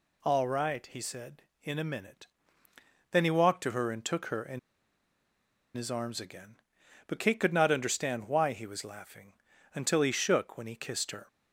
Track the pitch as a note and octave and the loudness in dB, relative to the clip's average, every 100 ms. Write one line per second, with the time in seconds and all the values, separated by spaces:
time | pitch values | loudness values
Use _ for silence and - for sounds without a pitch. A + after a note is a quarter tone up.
0 | _ _ D3+ C#3 B2+ C3+ D#3 C3 - B2+ | _ _ 2 2 2 0 0 -4 -10 -10
1 | A2 B2+ B2 D3 _ _ - D3 D#3+ B2+ | -8 -10 -12 -18 _ _ -6 -4 -4 -6
2 | F#2+ - - _ _ _ _ - _ _ | -10 -20 -20 _ _ _ _ -20 _ _
3 | _ F3+ E3+ E3 E3+ F3 C3 A#2+ A#2+ A2+ | _ 2 4 6 6 4 -2 0 -2 -4
4 | - E3 - A2 A#2+ C3 _ _ _ _ | -4 -4 -4 -6 -6 -12 _ _ _ _
5 | _ _ _ _ _ _ _ A#2+ A#2+ A#2+ | _ _ _ _ _ _ _ -8 -4 -4
6 | A#2 A2 F#2+ G2 G2 A2+ _ _ _ - | -4 -6 -10 -14 -18 -20 _ _ _ -20
7 | - D#3 G#3 A3 F#3+ E3+ D#3 C#3+ B2 - | -8 0 0 2 2 4 4 4 0 -2
8 | C#3 A#2+ G#2 D3 D#3 G#2+ G#2+ G2+ G#2 G2+ | -2 -4 0 0 0 -2 -10 -10 -10 -14
9 | G2 - G2 _ _ _ _ D3+ C3 E3 | -16 -20 -20 _ _ _ _ -6 0 4
10 | C#3 - - D#3 - - A2+ A2+ - A#2 | 4 2 2 2 2 -12 -12 -10 -8 -6
11 | - G#2 - _ _ | -6 -8 -16 _ _